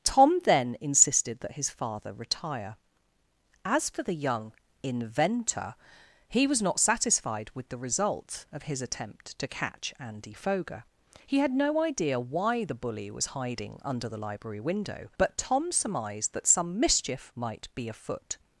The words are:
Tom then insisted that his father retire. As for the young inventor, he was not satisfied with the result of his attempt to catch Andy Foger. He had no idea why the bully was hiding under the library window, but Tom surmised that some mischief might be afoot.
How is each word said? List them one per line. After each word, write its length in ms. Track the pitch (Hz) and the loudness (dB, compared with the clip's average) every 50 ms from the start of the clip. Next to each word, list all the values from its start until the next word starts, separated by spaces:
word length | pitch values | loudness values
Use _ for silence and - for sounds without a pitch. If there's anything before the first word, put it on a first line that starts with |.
| _ | _
Tom 380 | - - 269 269 294 359 359 - | 4 8 10 10 10 8 4 6
then 340 | 226 175 139 123 123 120 - | 6 6 6 6 0 -4 -4
insisted 580 | 151 147 139 - - 147 127 - - 120 113 - | -4 2 8 8 8 8 8 2 2 2 -6 -6
that 140 | - - - | -8 -10 -6
his 160 | 151 135 - | -6 -6 -6
father 420 | - - 135 117 107 107 - 104 101 | -4 -6 -6 -6 -6 -6 -8 -10 -10
retire. 640 | 113 117 _ - - - 160 143 120 101 98 110 _ _ _ _ _ _ _ _ _ _ _ _ _ _ _ _ _ _ | -10 -8 _ -8 -6 -6 -6 -6 -6 -6 -8 -10 _ _ _ _ _ _ _ _ _ _ _ _ _ _ _ _ _ _
As 260 | 190 233 311 - - | 0 0 0 0 0
for 140 | - - 277 | -4 -4 -4
the 120 | - 180 | -2 -2
young 360 | 151 143 135 120 110 107 107 - _ _ _ _ _ - | 0 2 0 0 0 -4 -8 -16 _ _ _ _ _ -4
inventor, 920 | 135 123 120 117 110 113 147 151 185 233 240 226 - - 107 95 98 - _ - - - - - - _ _ _ | -2 -2 -2 -4 -2 2 2 2 2 2 0 -2 -2 -4 -4 -8 -8 -12 _ -20 -20 -20 -20 -20 -20 _ _ _
he 200 | _ - 226 277 | _ 2 2 4
was 140 | 277 294 226 | 4 2 2
not 180 | 208 180 - - | 2 2 2 4
satisfied 720 | - - 226 233 - 240 - - - 127 110 107 110 - _ | 4 4 4 2 2 2 2 2 0 -4 -6 -4 -6 -8 _
with 160 | 131 123 _ | -10 -10 _
the 80 | 131 | -10
result 680 | 120 127 127 117 - 202 208 - 78 - - - - - _ | -8 -4 -2 0 2 2 0 0 -2 -6 -12 -12 -12 -12 _
of 120 | - 147 - | -14 -10 -6
his 180 | - 147 139 | -6 -6 -4
attempt 560 | 127 - - - 123 104 - - - - - | -4 -6 -6 -6 -6 -10 -10 -16 -18 -18 -8
to 100 | - - | -8 -8
catch 460 | - - - 151 - - - - - - - | -8 -4 -6 -6 -6 -6 -8 -10 -10 -10 -10
Andy 340 | 139 113 107 107 - 104 107 | -12 -12 -10 -12 -12 -14 -16
Foger. 520 | - - 196 196 190 165 - - - - _ _ _ _ _ - - - | -6 -2 -2 -2 -2 -2 -6 -10 -14 -14 _ _ _ _ _ -20 -20 -6
He 120 | - 277 277 | 0 2 2
had 120 | 285 285 | 2 2
no 300 | 254 269 285 294 311 311 | 2 2 2 2 2 2
idea 380 | 320 330 277 - 175 143 131 123 | 0 0 0 0 0 0 0 0
why 460 | 123 123 135 170 196 226 240 240 214 | -2 -2 -2 0 0 0 0 0 -2
the 100 | 143 135 | -4 -6
bully 360 | 120 - 120 110 107 101 101 | -4 -4 -6 -4 -4 -8 -8
was 160 | 110 123 - | -6 -6 -6
hiding 520 | - - 139 127 123 123 113 104 104 113 - - | -6 -4 -6 -4 -4 -4 -6 -8 -10 -12 -10 -6
under 260 | 143 131 120 123 113 | -6 -4 -4 -4 -6
the 80 | 110 | -8
library 420 | 107 107 104 104 104 - 113 104 104 | -6 -8 -8 -8 -8 -8 -10 -10 -6
window, 500 | 107 151 185 214 196 143 - - - - _ | -4 -4 -2 -2 -4 -6 -8 -10 -14 -14 _
but 200 | - - - _ | 2 2 2 _
Tom 340 | - - - 262 277 320 359 | -6 -2 0 0 0 2 0
surmised 600 | - - - 233 185 131 110 104 104 107 - - - | -2 -2 0 0 -4 -4 -4 -4 -6 -4 -6 -4 -4
that 140 | - - | -2 2
some 320 | - - 180 170 175 175 214 | 4 4 4 2 -2 0 0
mischief 520 | 285 330 - - - - 127 - - - _ | 2 4 4 2 2 -2 -6 -6 -8 -16 _
might 340 | 120 120 113 110 - - - _ | -6 -6 -6 -6 -8 -14 -12 _
be 120 | 135 120 | -8 -8
afoot. 500 | 113 107 - - - 120 - _ _ - _ _ _ _ _ | -8 -8 -10 -8 -8 -8 -8 _ _ -10 _ _ _ _ _